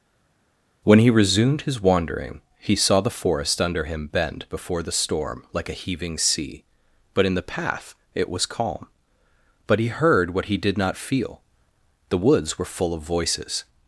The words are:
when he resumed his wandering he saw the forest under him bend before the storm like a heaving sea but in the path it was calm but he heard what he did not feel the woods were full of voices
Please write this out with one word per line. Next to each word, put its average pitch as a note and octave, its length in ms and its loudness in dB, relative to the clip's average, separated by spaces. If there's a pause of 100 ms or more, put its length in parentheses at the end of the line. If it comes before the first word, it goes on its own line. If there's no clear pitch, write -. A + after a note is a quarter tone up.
(840)
when G#2+ 160 10
he A#2+ 100 8
resumed A2+ 520 4
his C3 200 -6
wandering E2+ 600 0 (160)
he - 180 0
saw G2 240 2
the G#2+ 100 0
forest E2 520 -2
under F2 220 -2
him D#2 280 -8
bend - 380 -4
before E2+ 320 -6
the F#2+ 100 -8
storm - 520 -4 (100)
like E2+ 160 -6
a D#2 100 -10
heaving E2+ 380 -8
sea - 480 -4 (480)
but F#2+ 120 4
in F#2 100 2
the F2 60 0
path - 540 -8 (180)
it - 160 -2
was F#2 160 -4
calm - 420 -6 (800)
but G#2+ 140 4
he A2+ 80 0
heard G#2+ 460 2
what F#2 120 -2
he G2+ 120 0
did G2 200 0
not F#2 200 0
feel - 420 -4 (680)
the F#2+ 80 2
woods F#2 400 2
were F2+ 80 -4
full E2+ 280 -4
of D#2+ 80 -8
voices E2+ 600 -4 (240)